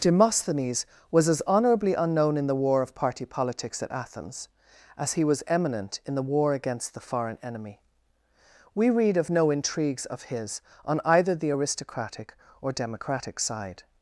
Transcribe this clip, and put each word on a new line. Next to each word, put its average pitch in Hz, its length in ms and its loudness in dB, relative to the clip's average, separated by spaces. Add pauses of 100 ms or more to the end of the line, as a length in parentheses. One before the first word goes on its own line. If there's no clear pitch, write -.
Demosthenes 170 840 2 (240)
was 165 180 6
as 156 180 2
honourably 208 460 4
unknown 156 420 2
in 143 120 0
the 139 80 0
war 135 260 2
of 127 140 -6
party 131 280 -2
politics 123 600 -6
at - 80 -8
Athens, - 580 -10 (480)
as 143 160 -4
he 165 100 0
was 151 220 2
eminent 135 640 -2
in 139 80 -4
the 135 80 -2
war 143 320 0
against 123 400 -6
the 120 40 -10
foreign 117 440 -4
enemy. 110 380 -12 (920)
We 226 160 4
read 226 260 4
of 170 140 2
no 165 220 4
intrigues 143 560 -2
of - 180 -10
his 113 380 -8 (240)
on 151 180 0
either 170 320 6
the 160 160 -2
aristocratic 139 840 -4 (280)
or 135 80 -2
democratic 123 680 -6
side. 101 420 -6 (200)